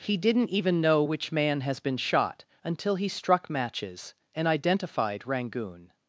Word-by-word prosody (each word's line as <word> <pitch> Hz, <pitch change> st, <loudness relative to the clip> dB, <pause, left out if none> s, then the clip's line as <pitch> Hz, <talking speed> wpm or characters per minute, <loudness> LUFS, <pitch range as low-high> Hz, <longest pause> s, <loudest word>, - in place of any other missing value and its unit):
He 205 Hz, -1 st, 0 dB
didn't 230 Hz, +4 st, +3 dB
even 185 Hz, -3 st, +2 dB
know 155 Hz, -2 st, +5 dB
which 155 Hz, +1 st, -2 dB
man 150 Hz, -2 st, +1 dB
has 135 Hz, 0 st, -3 dB
been 135 Hz, -2 st, -2 dB
shot 120 Hz, -, 0 dB, 0.2 s
until 170 Hz, +5 st, -1 dB
he 195 Hz, +1 st, -2 dB
struck 180 Hz, -2 st, +1 dB
matches 115 Hz, -, -5 dB, 0.2 s
and 160 Hz, +1 st, -1 dB
identified 160 Hz, -, 0 dB
Rangoon. 115 Hz, -9 st, -5 dB
155 Hz, 160 wpm, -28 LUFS, 125-180 Hz, 0.2 s, know